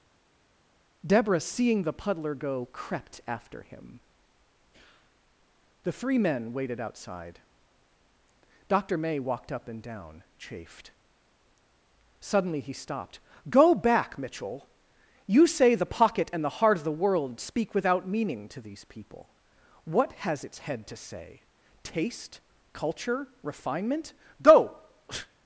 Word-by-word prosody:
Deborah, 200 -4 +4
seeing 220 +6 +1
the 155 -3 -2
puddler 155 -7 -4
go, 130 -2 -5
crept - - -9
after - - -10
him. - - -20 1.8
The 175 - -2
three 260 +6 -1
men 130 - 0
waited 130 -2 -6
outside. 90 -6 -11 1.3
Doctor 190 -2 +1
May 160 -2 -3
walked 125 -2 -6
up 120 - -8
and 115 -1 -11
down, 100 -10 -14 0.2
chafed. 85 - -16 1.3
Suddenly 185 -7 0
he 135 0 -10
stopped. - - -10 0.3
"Go 300 +7 +9
back, 235 -5 +2
Mitchell! - - -10 0.6
You 280 - +8
say 265 -7 +5
the 180 -6 0
pocket 220 -4 +2
and 165 -3 -4
the 145 - -4
heart 220 -3 +5
of 155 - -12
the 160 - -2
world 155 - -1
speak 225 -5 -4
without 185 -2 +1
meaning 195 - -3
to - - -14
these 105 -4 -17
people. 110 -3 -20 0.5
What - - +1
has - - -4
its - - -13
head - - -8
to - - -12
say? - - -15 0.4
Taste, - - -7 0.3
culture, 240 - -4
refinement? 255 - -5 0.3
Go!" 310 +2 +9
170 Hz, 125 wpm, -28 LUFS, -, 1.8 s, Go